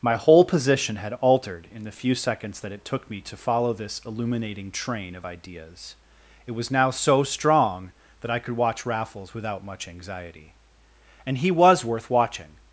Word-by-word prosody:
My 115 -1 +2
whole 160 +8 +8
position 140 - +1
had 105 +3 -9
altered 125 -10 +1
in 110 0 -15
the 105 - -12
few 125 +4 -2
seconds 120 -5 -5
that 105 - -11
it 100 0 -15
took 135 - -7
me 105 -3 -11
to 100 - -14
follow 120 0 -1
this 110 -2 -8
illuminating 110 -4 -6
train 100 -4 -7
of 90 0 -13
ideas; 85 -1 -15 0.5
it 120 - -9
was 120 +2 -6
now 130 -1 +3
so 130 +1 +2
strong 135 -11 +1 0.3
that 115 - -7
I 115 - 0
could 120 0 -8
watch 120 +1 -2
Raffles 110 -4 -7
without 105 -4 -8
much 95 -1 -11
anxiety. 85 -2 -15 0.7
And 130 0 -3
he 185 +5 +1
was 180 -2 +7
worth 115 -1 -5
watching. 115 -11 -1
115 Hz, 180 wpm, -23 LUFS, 100-125 Hz, 0.7 s, whole